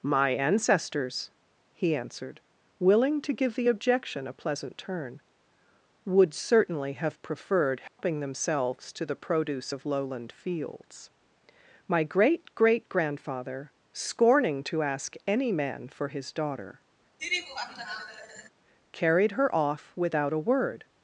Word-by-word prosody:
"My 140 -1 +3
ancestors," 150 - +1 0.5
he - - +1
answered, - - -8 0.4
willing 240 +11 +5
to 285 - -2
give 260 -3 0
the 240 +1 +2
objection 240 - +1
a 130 - -9
pleasant 150 -1 -5
turn, 160 -10 -8 0.8
"would 185 -4 +6
certainly 165 - +2
have 155 +1 -4
preferred 150 -4 0
helping 160 -6 -4
themselves 135 -2 -2
to 165 - -5
the 145 -2 -4
produce 150 -6 -2
of 140 +1 -8
lowland 135 -4 -4
fields! 175 -5 -8 0.8
My 170 -2 +3
great 220 - +2
great 225 +1 +4
grandfather, 140 -5 -3 0.2
scorning 230 - +4
to 160 +1 -1
ask 135 -1 -3
any 235 +2 +2
man 140 -6 -3
for 145 +1 -6
his 140 -3 -8
daughter, 150 -4 -5 2.1
carried 175 +5 +4
her 275 +4 +2
off 150 -2 0
without 155 -5 0
a 155 0 -2
word!" 275 - +1
155 Hz, 120 wpm, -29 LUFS, 140-205 Hz, 2.1 s, would